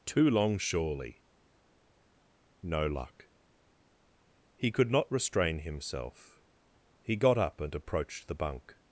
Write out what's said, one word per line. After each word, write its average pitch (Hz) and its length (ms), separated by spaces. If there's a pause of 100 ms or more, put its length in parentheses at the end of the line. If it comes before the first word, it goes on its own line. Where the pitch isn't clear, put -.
Too 151 240
long 107 280
surely. 76 680 (1400)
No 80 240
luck. 71 400 (1300)
He 123 160
could 117 200
not 135 200
restrain 87 480
himself. 73 840 (600)
He 117 140
got 120 220
up 87 220
and 76 140
approached - 540
the 78 60
bunk. 71 440 (140)